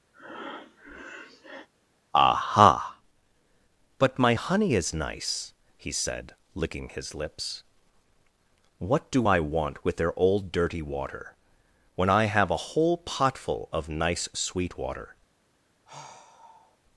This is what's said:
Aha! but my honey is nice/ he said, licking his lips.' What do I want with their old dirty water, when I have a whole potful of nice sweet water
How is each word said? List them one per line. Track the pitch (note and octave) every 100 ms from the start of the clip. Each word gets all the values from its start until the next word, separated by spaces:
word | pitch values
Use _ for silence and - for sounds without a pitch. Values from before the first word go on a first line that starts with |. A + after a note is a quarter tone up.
| _ _ C6+ C6+ - - - _ - C6+ C6+ - - - - - - _ _ _ _
Aha! | D2+ C2+ A#1+ - G#2+ G#2 A#1+ - - _ _ _ _ _ _ _ _ _ _
but | C3 -
my | B2
honey | A2+ - F#3+ G#3
is | G#2+ -
nice/ | D#2+ C2 A1 - - - _ _ _
he | D2
said, | - - A#1+ B1 - _
licking | F2+ D#2 C#2+ C2
his | - C#2
lips.' | D2+ D2 - - - _ _ _ _ _ _ _ _ _ _ _ _
What | F#2 D3 -
do | C3+ G#2+
I | F2+
want | D#2 D#2+ D2 C#2
with | F2+ -
their | E2 -
old | F#2 G2+ F#2+
dirty | F2 E2+ F2
water, | D2 C#2 C2 A1+ - _ _ _ _ _ _ -
when | F#2
I | G2+ A2
have | G#2 F#2
a | D#2+ - D#3
whole | E3 E3+
potful | - - C3+ - - B1+ -
of | D#2+ D#2
nice | D#2 E2 F2 -
sweet | - - F#2 F2+ -
water | C2 - - - _ _ _ _ _ _ _ - - - - - - - _ _ _